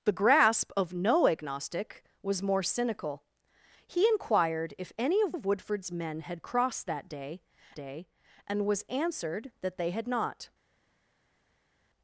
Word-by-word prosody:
The 210 - +5
grasp 225 +1 +6
of 185 -3 0
no 210 - +4
agnostic 150 +4 -3 0.2
was 195 -2 -1
more 195 -1 +1
cynical. 175 - -2 0.6
He 360 +5 +3
inquired 165 - +2
if 185 - -9
any 310 - +3
of 375 -4 0
of 325 - -7
Woodford's 200 -1 -2
men 160 -2 -5
had 175 -1 -9
crossed 245 -2 0
that 155 -5 -5
day 150 +4 -9 0.3
day, 145 +4 -11 0.4
and 205 0 -1
was 205 -1 +1
answered 260 - -3
that 185 -1 -4
they 170 0 -1
had 225 +4 -5
not. 245 -1 -3
195 Hz, 140 wpm, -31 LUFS, 165-235 Hz, 0.6 s, grasp